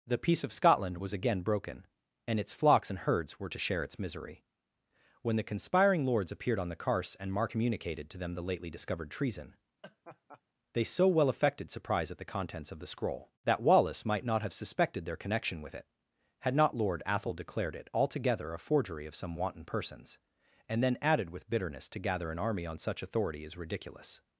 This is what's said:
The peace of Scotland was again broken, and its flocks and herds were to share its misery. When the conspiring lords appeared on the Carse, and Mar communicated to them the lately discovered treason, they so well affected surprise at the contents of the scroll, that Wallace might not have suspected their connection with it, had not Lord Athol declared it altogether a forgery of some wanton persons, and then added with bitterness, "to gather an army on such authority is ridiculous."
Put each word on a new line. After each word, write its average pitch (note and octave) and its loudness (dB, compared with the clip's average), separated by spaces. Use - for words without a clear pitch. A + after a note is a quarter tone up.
The A#2+ 2
peace - 4
of B2+ -2
Scotland F#2+ 4
was F#2+ -4
again G2+ 0
broken, F#2 -2
and A#2 0
its - -4
flocks C#3+ 6
and F#2+ -2
herds F2+ 0
were F#2+ -6
to - -8
share F2 0
its - -8
misery. D#2+ -6
When A2+ 2
the A2 2
conspiring F3+ 4
lords A2 2
appeared A2+ 0
on F2+ -2
the E2 -4
Carse, G#2 0
and F#2+ -4
Mar G#2+ 0
communicated G#2+ -2
to F2+ -10
them F2 -4
the F2 -4
lately F2+ -4
discovered D#2+ -4
treason, F2+ -4
they A#2 2
so F#3 4
well D#3 6
affected C3 0
surprise E2+ 0
at F2 -8
the - -10
contents F2+ -6
of D#2 -10
the E2 -8
scroll, C2 -4
that A2+ 4
Wallace A#2+ 6
might G#2+ 0
not A2 0
have G2+ -2
suspected G#2 0
their E2 -4
connection G2 -2
with C#2+ -10
it, - -12
had C3 0
not D3 4
Lord G2 2
Athol G2 0
declared F2 -4
it - -12
altogether A#2 0
a E2+ -6
forgery F2+ 0
of D#2 -10
some E2+ -4
wanton E2+ -4
persons, - -6
and A2+ 0
then B2+ 2
added C#3 2
with F2 -12
bitterness, F2 -2
"to G2+ -8
gather F2+ -2
an E2 -4
army G2 -2
on E2 -8
such - -4
authority E2 -2
is D#2 -12
ridiculous." - -6